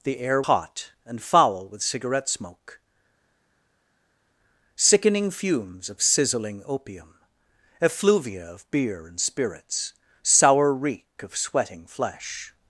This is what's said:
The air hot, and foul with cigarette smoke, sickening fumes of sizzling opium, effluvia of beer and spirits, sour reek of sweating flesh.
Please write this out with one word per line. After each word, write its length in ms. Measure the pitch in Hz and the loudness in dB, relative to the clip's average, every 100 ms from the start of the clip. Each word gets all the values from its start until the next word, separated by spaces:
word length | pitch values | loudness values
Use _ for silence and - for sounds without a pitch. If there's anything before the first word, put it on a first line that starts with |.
The 160 | 131 123 | -6 -6
air 220 | 123 135 139 | -2 0 4
hot, 460 | 117 156 - - _ | 2 2 -14 -16 _
and 160 | 117 117 | -16 -14
foul 480 | - 175 135 92 95 | 4 6 6 2 -10
with 140 | 101 | -8
cigarette 460 | - 127 123 135 - | -6 -6 -2 -2 -2
smoke, 500 | - 90 - - - _ _ _ _ _ _ _ _ _ _ _ _ _ _ _ _ _ _ _ | -8 -10 -16 -20 -20 _ _ _ _ _ _ _ _ _ _ _ _ _ _ _ _ _ _ _
sickening 540 | - - 202 214 208 202 | 0 4 6 4 2 -2
fumes 580 | - 190 143 95 90 90 | -4 -2 -2 -2 -14 -14
of 140 | 101 | -2
sizzling 640 | - - 135 120 107 101 | 0 2 2 -2 -6 -10
opium, 540 | 101 135 - 92 80 _ _ _ _ _ _ _ | -8 -8 -8 -18 -18 _ _ _ _ _ _ _
effluvia 640 | 165 - 202 208 127 95 | 0 2 2 2 0 -10
of 200 | 85 90 _ | -12 -18 _
beer 340 | 147 123 90 | -2 0 -4
and 140 | 82 87 | -10 -6
spirits, 760 | - - 120 80 _ - - _ _ _ | -6 -2 -4 -4 _ -8 -8 _ _ _
sour 500 | - - 139 139 143 | 2 6 8 6 4
reek 480 | 135 143 107 _ - | 2 -4 -6 _ -18
of 160 | 98 - | -12 -10
sweating 480 | - 143 110 87 | -2 -2 -2 -8
flesh. 720 | 82 - 117 - - - - _ | -16 -6 -6 -6 -12 -12 -14 _